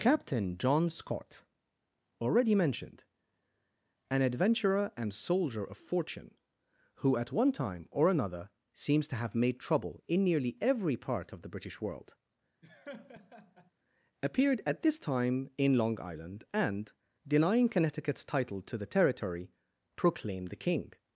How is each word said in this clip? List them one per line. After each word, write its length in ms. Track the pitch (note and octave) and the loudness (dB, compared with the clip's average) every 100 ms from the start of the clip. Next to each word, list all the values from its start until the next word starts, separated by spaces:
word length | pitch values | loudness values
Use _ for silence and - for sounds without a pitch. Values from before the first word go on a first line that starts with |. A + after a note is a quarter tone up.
Captain 560 | A3+ D4+ - B2+ F#2+ F2+ | 4 2 0 -2 -2 0
John 320 | B2+ D3 E3+ | 2 4 2
Scott, 540 | - - F#2 - - _ _ _ _ _ _ _ _ | -2 -6 -8 -8 -20 _ _ _ _ _ _ _ _
already 360 | A#2 G3 A#3 | 0 2 4
mentioned, 480 | G3+ D#3+ A#2+ - - _ _ _ _ _ _ _ _ _ _ _ | 4 4 0 -8 -16 _ _ _ _ _ _ _ _ _ _ _
an 140 | C3+ | 0
adventurer 680 | C3 B2 G3+ A3+ G3 G3 G3+ - | 2 2 2 2 2 0 -2 -4
and 160 | A2 | -6
soldier 500 | - - F#3 D#3+ A2+ | -6 -2 0 0 -4
of 140 | G2 G2 | -6 -10
fortune 560 | - F3+ D#3 - C2 _ _ _ _ _ _ _ | -4 -4 -4 -10 -14 _ _ _ _ _ _ _
who 120 | C3+ A#2+ | 2 2
at 140 | A#2+ | 0
one 200 | C#3 C4+ | 2 2
time 360 | C4 A#2 F2 - | 2 -4 -4 -6
or 180 | - E3 | 2 2
another 400 | F3 G2+ E2+ F2 _ _ | 2 0 -4 -10 _ _
seems 340 | - - D3+ D3 | -8 0 2 2
to 60 | |
have 200 | A2 A#2 | -4 -2
made 240 | A#2 B2 B2+ | 0 0 0
trouble 420 | - D3+ F2+ C#2+ - | -2 -2 -2 -10 -2
in 160 | F3+ | 0
nearly 340 | F#3+ D#3+ B2 - | 2 2 0 -2
every 380 | A#3+ B3+ F3+ A#2+ | 0 0 0 -2
part 340 | - A2 E2+ | -2 -4 -4
of 120 | F2+ | -12
the 60 | F2 | -10
British 300 | G2 F#2+ - | -10 -12 -6
world, 360 | G#2 C#2+ - _ _ _ _ _ D#3+ - C#4+ A#3+ - A#3 G3+ A3+ - - _ _ _ _ _ _ | -6 -6 -14 _ _ _ _ _ -20 -20 -16 -16 -16 -20 -20 -20 -20 -20 _ _ _ _ _ _
appeared 380 | C#3+ - C#4 C4 | -2 2 2 2
at 180 | - - | -2 0
this 180 | D#4 D4+ | 0 0
time 480 | - C3 B2 C3 C3+ - | -2 0 2 0 -4 0
in 200 | C#3 B2+ | 4 4
Long 220 | A2+ A2+ | 2 0
Island 460 | F2+ D#2 E2 G2+ - | -6 -8 -10 -12 -6
and, 400 | G#3+ D3 G2 G#2+ _ _ _ C#3 | -2 0 -2 -8 _ _ _ 0
denying 400 | D3 E3 A#3 A#3+ | 2 4 4 2
Connecticut's 560 | F#3 D#3+ - - - | 2 2 0 -4 -6
title 380 | - C#3+ B2+ G2 | -2 -2 -2 -6
to 160 | - A2+ | -6 -6
the 100 | G2+ | 0
territory, 640 | G3 E3 B2 G2+ F2 F#2 _ _ _ _ - | 4 4 2 -4 -4 -8 _ _ _ _ 0
proclaimed 500 | F3 - G#2+ F#2 F2+ | 0 0 -6 -4 -6
the 160 | - | -4
King. 300 | F3 D#3+ - - _ | -2 -2 -4 -18 _